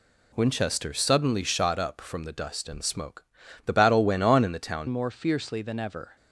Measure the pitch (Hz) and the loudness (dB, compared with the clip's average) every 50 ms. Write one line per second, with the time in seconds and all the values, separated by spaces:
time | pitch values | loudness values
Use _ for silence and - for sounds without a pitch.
0 | _ _ _ _ _ _ _ - 113 127 127 - 101 76 - - - 76 - - | _ _ _ _ _ _ _ 0 2 2 2 0 -2 -2 -2 -4 -6 -6 -4 -4
1 | - - 135 147 147 139 117 101 87 - - - 95 85 82 87 92 76 - - | 0 2 2 2 2 0 0 0 -2 -2 0 0 0 0 0 0 -4 -6 -6 -12
2 | - - - 87 80 78 73 - 80 76 - - - - 73 73 - - - - | -14 -10 -8 -8 -8 -8 -8 -8 -8 -8 -8 -10 -10 -10 -10 -6 -6 -6 -6 -6
3 | 78 71 _ - _ _ _ _ - - - - _ - - 107 107 113 113 110 | -10 -10 _ -20 _ _ _ _ -20 -20 -20 -8 _ 0 4 6 6 8 6 6
4 | 107 101 98 92 95 110 131 135 113 90 85 80 - - 82 78 78 - 123 123 | 4 4 2 4 4 6 6 6 4 2 -2 -6 -8 -8 -8 -6 -4 -4 -4 -4
5 | 123 123 - - - 165 156 139 - - 117 110 107 117 113 113 113 104 - 82 | -4 -6 -6 -4 -2 -2 -2 -2 -4 -6 -6 -6 -6 -6 -6 -6 -6 -6 -8 -10
6 | - - - _ _ _ | -14 -14 -20 _ _ _